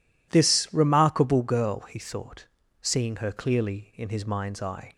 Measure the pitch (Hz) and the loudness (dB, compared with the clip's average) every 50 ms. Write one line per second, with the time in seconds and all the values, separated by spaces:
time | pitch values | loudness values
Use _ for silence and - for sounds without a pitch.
0 | _ _ _ _ _ _ - 165 156 - - - - - - 156 151 147 139 147 | _ _ _ _ _ _ 4 4 4 6 2 0 -2 -2 0 2 2 4 6 6
1 | 156 156 - - 143 127 139 127 120 123 123 120 117 107 98 - - - - 107 | 4 4 4 2 2 4 4 2 2 0 -2 0 0 -2 -4 -6 -10 -14 -16 -14
2 | - - - 101 98 - - - - _ _ _ _ _ _ _ - - - 135 | -14 -10 -10 -10 -10 -10 -18 -20 -20 _ _ _ _ _ _ _ -6 -2 -2 -2
3 | 120 113 113 - 113 104 - - - 135 123 120 110 101 98 101 104 _ _ - | -2 -4 -6 -6 -6 -6 -6 -4 -2 0 0 0 0 -2 -6 -8 -10 _ _ -12
4 | 117 98 107 107 101 107 104 101 98 101 101 - 104 95 92 90 - - - | -10 -8 -6 -6 -4 -4 -4 -4 -4 -6 -8 -8 -8 -8 -8 -10 -14 -18 -20